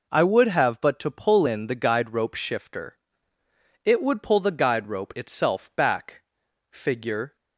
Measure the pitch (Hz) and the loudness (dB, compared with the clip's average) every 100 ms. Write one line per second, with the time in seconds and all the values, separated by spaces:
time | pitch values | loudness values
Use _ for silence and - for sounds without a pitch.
0 | _ 147 180 226 240 170 127 117 147 135 | _ 2 4 4 4 2 0 2 -2 -2
1 | 151 - - 214 139 107 110 123 120 117 | -8 -4 2 2 2 -2 -6 -4 0 0
2 | 113 113 113 - - 110 - 95 73 _ | -2 -4 -4 -6 -8 -8 -8 -14 -14 _
3 | _ _ _ _ _ _ _ _ - 233 | _ _ _ _ _ _ _ _ 0 2
4 | 269 247 - 208 190 151 135 113 104 98 | 0 -4 2 2 2 0 0 0 -4 -8
5 | 101 - - - 143 95 - - 135 92 | -8 -12 -12 -2 -2 -2 -6 -2 0 0
6 | - - _ _ _ _ _ - - 120 | -8 -20 _ _ _ _ _ -6 -4 -4
7 | 113 107 135 _ _ | -4 -6 -8 _ _